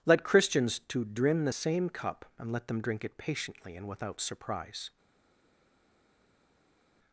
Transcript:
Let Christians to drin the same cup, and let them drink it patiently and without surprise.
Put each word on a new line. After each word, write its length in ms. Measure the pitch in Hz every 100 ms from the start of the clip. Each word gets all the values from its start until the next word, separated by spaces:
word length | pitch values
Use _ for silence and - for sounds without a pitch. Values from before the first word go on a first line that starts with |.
Let 200 | - 165
Christians 560 | - 196 - 147 120 - -
to 180 | 127
drin 400 | 107 107 135 165
the 80 | 147
same 400 | 117 160 170 180
cup, 380 | - 98 82 - -
and 160 | 113
let 140 | 117 -
them 160 | 113
drink 200 | 110 107
it 140 | 113 -
patiently 580 | - 143 - - 95
and 140 | 85 101
without 320 | 95 107 90
surprise. 680 | - 107 - 98 82 - - _ _ _ _ _ _ _ _ _ _ _ _ _ _ _ _ _ _ _ _ _ _